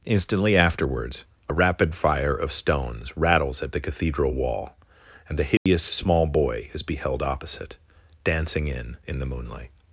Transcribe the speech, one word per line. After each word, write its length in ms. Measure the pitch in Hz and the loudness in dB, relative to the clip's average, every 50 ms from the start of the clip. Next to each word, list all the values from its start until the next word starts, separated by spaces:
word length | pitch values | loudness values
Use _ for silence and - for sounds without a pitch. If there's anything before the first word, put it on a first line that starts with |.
| _ | _
Instantly 520 | - 113 98 87 - 107 95 101 107 101 | 2 2 2 2 2 2 2 4 4 6
afterwards, 680 | 90 87 85 - - 78 67 65 62 57 62 - - - _ _ _ _ | 6 6 4 4 0 -2 -2 -2 -4 -4 -6 -10 -12 -14 _ _ _ _
a 60 | - | -4
rapid 420 | 78 80 90 90 87 - 87 80 80 | 2 2 2 2 4 2 0 0 0
fire 400 | - - 78 73 71 71 73 67 | 0 2 2 2 2 0 0 0
of 200 | - 82 76 - | -2 -2 -2 -2
stones 640 | - - - 78 69 65 60 58 57 60 - - | 0 2 2 0 0 -2 -4 -8 -8 -10 -10 -4
rattles 440 | 78 80 85 85 80 73 69 65 - | 0 2 2 2 2 0 -2 -4 -4
at 120 | - 64 - | -6 -4 -6
the 80 | - | -6
Cathedral 520 | - - - - - 82 71 - 71 65 64 | -6 -6 -4 -2 -2 -2 0 0 0 0 0
wall, 440 | 65 65 62 55 50 - - - _ - _ _ _ - - - - _ | -2 -2 -2 -2 -4 -8 -10 -16 _ -20 _ _ _ -20 -20 -20 -20 _
and 100 | - 76 | -8 -4
the 60 | 76 76 | -4 0
hideous 400 | - - 110 _ 95 90 85 - | 0 0 2 _ 4 4 4 4
small 420 | - - - - 92 85 82 80 | 4 4 4 4 4 4 4 2
boy 440 | 78 73 80 71 64 58 57 57 - | 2 2 2 2 2 -2 -6 -10 -8
is 120 | - - - | -8 -8 -6
beheld 380 | - 76 67 - 69 65 64 | -6 -6 -4 -4 -4 -4 -2
opposite, 540 | 73 69 69 - - - - - - - - _ _ _ _ - _ - - _ _ | -2 -4 -4 -6 -6 -8 -8 -8 -8 -14 -16 _ _ _ _ -20 _ -20 -20 _ _
dancing 460 | 85 82 80 80 - - 80 76 71 | 0 0 0 0 -2 -2 -2 -2 -2
in 260 | 65 62 58 60 62 - _ | -4 -6 -8 -10 -14 -14 _
in 120 | - 71 65 | -8 -6 -6
the 60 | 65 | -6
moonlight. 460 | 65 64 60 58 57 58 58 60 - _ _ _ _ | -6 -6 -8 -8 -10 -12 -12 -14 -16 _ _ _ _